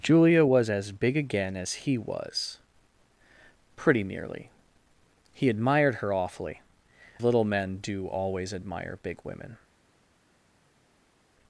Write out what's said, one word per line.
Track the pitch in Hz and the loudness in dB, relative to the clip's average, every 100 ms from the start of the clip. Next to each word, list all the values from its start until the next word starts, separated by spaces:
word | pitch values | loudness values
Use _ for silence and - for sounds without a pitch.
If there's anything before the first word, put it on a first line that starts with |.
Julia | - 165 165 165 | 6 6 8 6
was | 147 127 110 | 6 4 4
as | 101 101 | -2 -4
big | 98 120 147 | -2 0 0
again | 139 101 95 95 | -2 -2 -2 -4
as | 92 | -8
he | - - 123 | -6 -4 -4
was, | - 50 50 - - - _ _ _ _ _ _ _ _ - _ _ - | -4 -8 -6 -8 -10 -12 _ _ _ _ _ _ _ _ -20 _ _ 0
pretty | - 120 | 2 2
nearly. | 95 95 80 - - _ _ _ _ _ _ _ _ | 0 -8 -10 -12 -16 _ _ _ _ _ _ _ _
He | - 135 | -2 0
admired | 107 120 147 143 110 | 2 0 2 2 0
her | 101 | -2
awfully, | 95 90 - 82 - _ _ _ _ - - | -2 -2 -6 -10 -10 _ _ _ _ -20 -2
little | 120 120 | 2 2
men | 107 101 95 95 | 2 0 -2 -6
do | 107 98 92 | -8 -6 -6
always | 95 95 95 92 | -4 -4 -4 -6
admire | 95 98 85 87 95 | -10 -10 -10 -10 -10
big | 92 85 | -10 -10
women." | - 87 - 110 _ _ _ _ _ _ _ _ _ _ _ _ _ _ _ _ _ _ | -12 -14 -16 -18 _ _ _ _ _ _ _ _ _ _ _ _ _ _ _ _ _ _